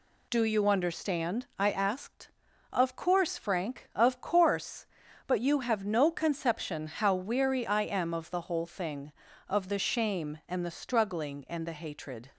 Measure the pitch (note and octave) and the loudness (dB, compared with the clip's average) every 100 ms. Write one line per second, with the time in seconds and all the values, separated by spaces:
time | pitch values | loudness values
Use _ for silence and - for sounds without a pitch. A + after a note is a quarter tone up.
0 | _ _ _ A#3 A3 G#3+ G3+ G3 F3 - | _ _ _ 0 2 4 4 4 0 -2
1 | - F3 E3 A3 - - G3+ - G3 C4 | -4 -2 0 -2 -6 -2 0 2 -2 -2
2 | - _ - _ _ _ _ - B3+ - | -10 _ -20 _ _ _ _ 2 2 2
3 | F4 F#4+ F4+ - - F3+ G3+ - - - | 4 4 4 -2 -2 0 -2 -6 -10 2
4 | A#3+ B3+ - F4 D#4+ D#3+ - - - _ | 2 2 2 4 6 2 -4 -16 -20 _
5 | - - - A#3 B3+ C#4+ A#3+ G#3 G3 A3 | -20 -20 -2 0 2 2 0 -2 0 4
6 | D#4 E4 D#4 C#4 C4 - - D#3 D#3 - | 4 4 0 2 0 0 -4 -4 -4 0
7 | G#3+ F#3 F#3 B3 C4+ C4 A#3 G#3 G#3+ G3 | 2 2 0 0 0 0 0 0 0 -2
8 | E3+ E3 E3 F3 - E3+ E3+ - E3 C#3+ | 0 -4 -4 -6 -2 -4 -4 -4 -6 -4
9 | D3 _ - - - G3+ F#3 G3+ - A#3+ | -10 _ -20 -20 -4 -4 -2 -4 -2 -2
10 | A3 F#3+ D3+ D#3 - F3+ F3 - - A#3+ | 0 -2 -4 -8 -6 -4 -4 -6 -2 0
11 | G#3 F3+ D3 C#3+ - E3+ E3 D#3 D#3+ D3 | 0 -2 -4 -6 -8 -6 -6 -8 -10 -10
12 | - A#2 B2+ | -10 -10 -12